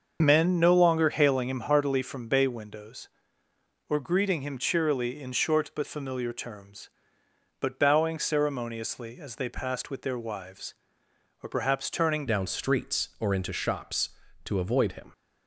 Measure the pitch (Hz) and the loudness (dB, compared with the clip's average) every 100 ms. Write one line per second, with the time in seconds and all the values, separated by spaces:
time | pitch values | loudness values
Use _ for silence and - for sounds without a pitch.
0 | _ _ 143 156 170 175 170 180 175 160 | _ _ 6 6 4 4 6 8 6 6
1 | 160 - 143 135 127 131 113 147 139 135 | 2 4 4 4 -2 -4 2 2 4 -2
2 | 131 131 117 135 135 120 104 107 104 - | -2 -8 0 2 2 0 -10 -12 -12 -16
3 | - _ _ _ _ _ _ _ _ 147 | -18 _ _ _ _ _ _ _ _ -4
4 | 127 185 196 165 139 135 - 170 156 135 | 0 0 0 -2 -4 -6 -2 0 2 0
5 | 120 147 131 127 - 156 151 - 143 151 | -2 -4 -6 -4 2 2 0 -6 -6 -6
6 | 135 127 120 120 - 107 98 104 - _ | -6 -4 -4 -6 -10 -12 -14 -18 -20 _
7 | _ _ _ _ _ _ 131 - 143 151 | _ _ _ _ _ _ -6 2 4 6
8 | 160 160 - 151 147 135 117 113 113 - | 2 -2 -2 0 0 0 -4 -6 -8 -8
9 | 117 135 147 - 127 - 131 127 - 131 | -10 -12 -14 -6 -4 -4 -4 -4 -6 -6
10 | 135 123 113 101 92 95 - _ _ _ | -4 -4 -4 -6 -10 -14 -14 _ _ _
11 | _ _ _ _ - 131 120 139 - - | _ _ _ _ -4 -2 0 -2 -4 -2
12 | 160 151 135 104 92 - - 139 - - | 0 0 0 0 0 -4 0 0 0 -6
13 | - _ 104 98 92 87 - 92 - - | -6 _ 0 0 -2 -4 -2 -4 -6 -6
14 | - - - - - 98 90 127 104 - | -6 -10 -20 -18 -4 -2 2 2 0 -2
15 | - - _ _ | -16 -20 _ _